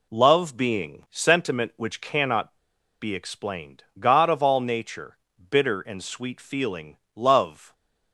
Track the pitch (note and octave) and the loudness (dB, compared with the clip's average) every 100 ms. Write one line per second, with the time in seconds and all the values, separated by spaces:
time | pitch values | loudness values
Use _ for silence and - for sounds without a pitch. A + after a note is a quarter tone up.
0 | _ A2 B2+ E3 E3+ A#2+ B2+ G#2+ D#2 C#2 | _ 4 6 6 2 -4 -2 -2 -6 -12
1 | _ - - E3+ - B2 A2+ - A2+ - | _ -2 4 4 2 -4 -4 -6 -8 -8
2 | - D3+ C3+ A2+ - _ _ _ _ _ | -6 -4 0 -2 -4 _ _ _ _ _
3 | A2 F#2+ - - G#2 F#2 D2 C2+ _ - | -8 -8 -10 -10 -8 -8 -12 -20 _ -2
4 | A#2+ C#3 E3 D3+ C#3 C3+ B2 A#2 A2 - | 4 4 4 2 2 2 -2 -6 -6 -14
5 | C#2+ _ _ _ F#2 C#3+ C3+ G2 A2 F#2+ | -16 _ _ _ _ 2 2 -2 -6 -12
6 | - - B2+ A#2+ - C#3 B2 F2 D#2 - | -12 -10 -10 -12 -10 -6 -6 -6 -14 -20
7 | _ - B2+ C3+ G#2 D#2 - _ _ _ | _ -2 4 4 2 -8 -20 _ _ _
8 | _ | _